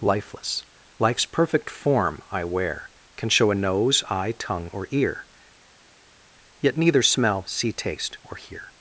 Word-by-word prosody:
Lifeless, 100 +1 -2 0.3
life's 115 +2 +2
perfect 160 -2 0
form 135 -8 0
I 95 -3 -3
wear, 90 +1 -4 0.3
Can 115 - -5
show 105 -1 +6
a - - +1
nose, 100 +7 +3
eye, 95 +4 -2
tongue, 85 -1 -5
or 95 -1 -8
ear, 140 -1 -1 1.3
Yet - - +2
neither 165 +1 +5
smell, 105 -7 +4
see, 115 -2 -2
taste, - - -5
or - - -14
hear. - - -15
105 Hz, 145 wpm, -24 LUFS, 95-135 Hz, 1.3 s, show